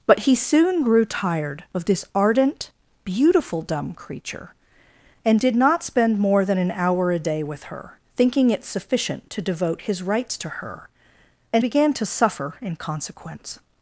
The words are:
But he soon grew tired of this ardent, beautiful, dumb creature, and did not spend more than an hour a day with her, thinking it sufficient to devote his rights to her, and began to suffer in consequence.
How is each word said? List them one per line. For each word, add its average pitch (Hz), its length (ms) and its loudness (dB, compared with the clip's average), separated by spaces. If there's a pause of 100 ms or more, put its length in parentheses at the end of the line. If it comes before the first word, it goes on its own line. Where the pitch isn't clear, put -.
But 220 160 4
he 262 140 4
soon 330 480 2
grew 226 220 4
tired 160 580 -4 (100)
of 175 120 -4
this 190 200 0 (100)
ardent, 226 560 2 (320)
beautiful, 247 580 2
dumb 156 320 -6
creature, - 600 -14 (680)
and 220 160 4
did 247 160 2
not 285 280 4
spend 226 360 2
more 196 260 4
than 190 120 0
an 185 140 0
hour 180 400 0
a 175 80 0
day 156 240 -2
with 147 220 -10
her, - 320 -14 (180)
thinking 254 340 4
it - 160 0
sufficient - 640 -4
to - 120 -8
devote 165 400 -2
his 185 220 -6
rights 214 340 -4
to 160 120 -10
her, - 380 -12 (680)
and 233 100 4
began 285 360 2
to 208 120 -4
suffer 151 540 -2
in 175 160 -6
consequence. - 840 -12 (240)